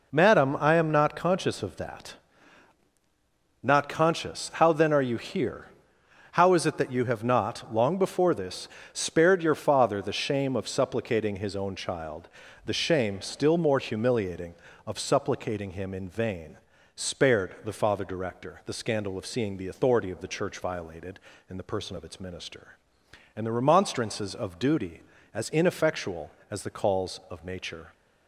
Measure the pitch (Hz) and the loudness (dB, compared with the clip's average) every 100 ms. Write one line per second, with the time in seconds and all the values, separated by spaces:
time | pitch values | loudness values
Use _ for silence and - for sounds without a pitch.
0 | _ 143 196 196 135 147 151 165 160 151 | _ 4 6 6 4 2 4 4 4 4
1 | 147 - 170 190 131 - 98 - 87 - | 2 0 -2 0 0 -2 -8 -6 -10 -10
2 | - - _ _ _ - _ _ _ _ | -18 -20 _ _ _ -20 _ _ _ _
3 | _ _ _ _ _ _ 123 143 - - | _ _ _ _ _ _ 4 4 4 2
4 | 160 160 135 - - - 165 156 160 147 | 2 2 -6 -10 -10 4 4 6 4 4
5 | 131 113 - 196 113 73 - - _ _ | 2 -4 -4 -4 -4 -4 -16 -20 _ _
6 | _ _ - - 180 180 147 - 135 127 | _ _ -6 4 6 6 2 -2 -2 0
7 | 120 113 120 123 107 - - 110 123 185 | 0 0 2 2 2 -8 -4 2 2 2
8 | 185 - 180 113 92 - - - - - | -2 2 2 2 -4 -10 -14 -18 -16 -8
9 | - - 170 190 160 143 - 139 117 101 | -2 4 6 6 2 2 4 6 4 2
10 | 98 98 - 139 139 123 - - 131 123 | -4 -4 -2 0 0 -2 -2 -2 0 -2
11 | - 113 104 95 104 98 98 92 - 90 | 0 0 0 -4 -6 -4 -6 -6 -8 -6
12 | 80 78 - - - - - 107 - 160 | -8 -12 -16 -20 -20 -14 -6 -4 2 2
13 | 107 98 - - 143 170 160 135 - 110 | 2 -4 -10 0 2 4 4 2 0 -2
14 | 123 120 92 85 85 - - - - 104 | 2 2 0 -6 -12 -14 -20 -16 -10 -8
15 | - 143 - - - 107 101 92 95 95 | 0 0 2 -4 -4 -6 -6 -8 -8 -8
16 | 95 - 113 90 80 - _ _ _ - | -8 -4 -4 -4 -12 -20 _ _ _ -8
17 | - - 139 113 90 - 110 - 110 101 | -8 2 4 4 0 -8 -10 0 0 0
18 | 92 92 90 - 90 82 - - - 110 | -4 -6 -8 -8 -18 -14 -12 -8 -4 -2
19 | 101 95 - 131 104 95 92 - 131 120 | -4 -8 -8 -6 -6 -6 -10 0 2 2
20 | 98 90 - - 101 - 92 90 82 82 | 0 -10 -10 -8 -8 -6 -6 -6 -10 -14
21 | 90 98 - - _ 92 - 107 - 92 | -16 -16 -20 -20 _ -14 -8 -8 -8 -12
22 | 80 - 92 85 - - - - _ _ | -14 -14 -14 -12 -16 -18 -20 -20 _ _
23 | _ - _ 107 113 117 135 175 196 - | _ -20 _ -8 -4 0 6 6 4 -2
24 | 110 - 101 98 101 87 135 156 92 82 | -4 -4 -8 -6 -8 -2 0 0 -2 -10
25 | - - _ - 110 156 175 - 156 - | -20 -20 _ -8 -2 2 2 2 0 0
26 | - 85 76 _ _ 104 107 - 107 95 | -8 -8 -12 _ _ -10 -10 -2 0 0
27 | 92 - - 80 85 92 - 82 80 _ | -2 -8 -14 -14 -10 -10 -10 -14 -18 _
28 | _ _ | _ _